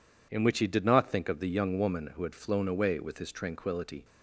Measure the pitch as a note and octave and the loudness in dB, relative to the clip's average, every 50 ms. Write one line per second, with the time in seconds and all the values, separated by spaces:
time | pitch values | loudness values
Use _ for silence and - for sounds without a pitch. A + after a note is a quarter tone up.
0 | _ _ _ _ _ _ - A2 A2 A#2 - - A2+ F#2+ F#2+ G#2+ F#2 A2 B2 C3 | _ _ _ _ _ _ -2 2 2 4 4 4 0 2 2 2 4 6 6 6
1 | - - - G2 E2+ - F2 D2 F#2 F2+ F2 G#2 G2+ F#2+ F#2 F#2+ G#2 G2+ F2+ E2 | 6 4 -4 -2 -2 -2 -4 -2 -2 -2 0 0 0 0 2 2 2 0 0 -2
2 | D#2 D2 - - F2 D#2+ - - - - G#2 G2+ G2 F#2+ F2+ F#2 G#2 G2 F2 D2 | -6 -8 -6 -6 -6 -6 -6 -10 -4 -2 -2 0 0 -2 0 0 0 0 0 -2
3 | - D#2 - - F2+ - - - G2+ F2+ E2 - - G2 F2 F2 E2 - D#2 C#2+ | -4 -8 -8 -8 -10 -10 -8 -8 -6 -6 -8 -6 -6 -4 -4 -4 -6 -8 -12 -14
4 | - _ _ - | -16 _ _ -20